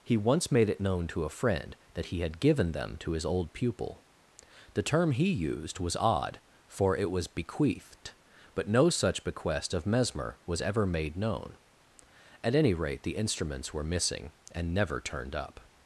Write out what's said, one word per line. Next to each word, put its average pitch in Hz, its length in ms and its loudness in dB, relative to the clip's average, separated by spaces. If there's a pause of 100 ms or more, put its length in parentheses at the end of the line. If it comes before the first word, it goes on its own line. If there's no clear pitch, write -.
He 120 140 2
once 120 340 2
made 113 180 6
it 98 120 -2
known 92 260 2
to 85 160 -2
a 76 60 -2
friend 92 460 0 (180)
that 85 140 -6
he 85 140 -4
had 82 180 -4
given 131 320 4
them 60 280 -6
to - 120 -4
his 80 140 -2
old 85 280 0
pupil. - 500 -4 (720)
The 101 100 0
term 165 280 2
he 143 200 2
used 78 480 -2
was 87 160 -2
odd, 95 440 0 (280)
for 95 300 2
it 90 140 0
was 90 160 0
'bequeathed,' - 880 -4 (420)
but 90 120 -2
no 123 220 6
such - 340 0
bequest - 520 -4
of 85 100 -2
Mesmer 98 640 -2
was 85 140 -2
ever 104 260 0
made 78 280 -2
known. 98 420 -4 (840)
At 117 120 2
any 147 180 6
rate 76 300 -2
the 76 120 -4
instruments 80 580 -4
were 76 100 -4
missing, - 480 -2 (200)
and 85 220 -2
never 87 260 0
turned 67 360 -6
up." 71 240 -8 (260)